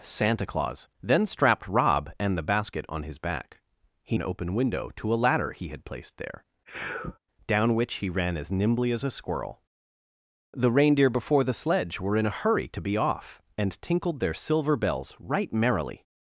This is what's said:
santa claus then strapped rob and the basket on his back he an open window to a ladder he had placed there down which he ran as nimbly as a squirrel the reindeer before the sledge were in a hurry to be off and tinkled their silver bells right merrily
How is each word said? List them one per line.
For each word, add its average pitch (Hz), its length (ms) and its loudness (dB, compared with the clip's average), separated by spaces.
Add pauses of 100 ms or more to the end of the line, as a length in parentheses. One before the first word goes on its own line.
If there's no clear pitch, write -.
santa - 440 0
claus 65 400 -2 (160)
then 147 220 4
strapped - 420 4
rob 92 520 2
and 98 180 2
the 82 60 -2
basket 104 460 -2
on 78 140 -4
his 76 160 -8
back - 420 -6 (420)
he 113 140 0
an 98 80 2
open 90 340 -4
window 95 420 0
to 110 160 0
a 117 80 2
ladder 123 300 2
he 82 180 -10
had 71 160 -10
placed - 320 -12
there - 280 -10 (1040)
down 113 280 2
which 120 200 0
he 95 140 -4
ran 87 280 0
as 76 140 -6
nimbly 117 400 2
as 117 120 -2
a 135 80 -4
squirrel 65 500 -6 (920)
the 123 180 4
reindeer 139 380 6
before 131 340 2
the 120 100 0
sledge 156 460 -2
were 101 180 0
in 107 80 2
a 104 100 0
hurry 220 340 0
to 92 120 -8
be 101 160 0
off - 440 -2 (160)
and 101 240 -2
tinkled 170 380 -2
their 85 140 0
silver 151 420 0
bells 82 440 -2
right 147 320 -4
merrily 104 520 0 (240)